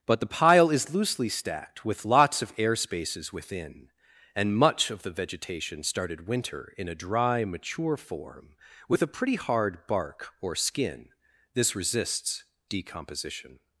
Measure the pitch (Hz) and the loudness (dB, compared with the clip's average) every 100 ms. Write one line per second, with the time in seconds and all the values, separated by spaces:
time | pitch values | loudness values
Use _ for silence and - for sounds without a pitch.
0 | - 113 123 - 165 175 170 143 - 175 | 2 2 2 4 8 10 8 4 0 -2
1 | 214 - 117 - - 76 - - 110 101 | -2 -2 -2 -2 -4 -6 -10 -8 -4 -4
2 | 107 127 175 - 110 - 113 113 - 87 | 6 8 8 4 -4 0 0 0 -2 -4
3 | 80 - 76 87 - 95 85 71 - _ | -4 -8 -8 -10 -8 -8 -8 -14 -20 _
4 | _ - _ 101 104 104 151 - - 104 | _ -20 _ -2 2 6 4 4 -4 -4
5 | 98 87 90 87 - 85 - 76 76 - | -6 -6 -6 -8 -8 -6 -6 -6 -4 -4
6 | 90 82 85 123 123 73 - - 87 82 | -4 -6 -4 -4 -4 -10 -12 -10 -8 -8
7 | 90 113 123 120 104 87 - - 165 147 | -4 0 2 0 -2 -6 -8 -4 -4 -4
8 | - 80 - 67 - _ - - - 170 | -6 -10 -10 -18 -20 _ -20 -20 0 2
9 | 156 - 254 233 - 117 104 87 - 101 | 2 0 -2 0 0 2 2 -2 -2 0
10 | 76 - - _ 92 78 - - 110 64 | 0 -8 -16 _ -6 -2 -2 0 -4 -4
11 | - _ _ _ _ 123 120 101 87 117 | -16 _ _ _ _ 0 2 2 0 0
12 | 92 - - - - _ _ 98 - 85 | -2 -4 -4 -6 -10 _ _ -6 -6 -12
13 | 76 73 76 - 64 65 _ _ | -10 -8 -8 -10 -14 -20 _ _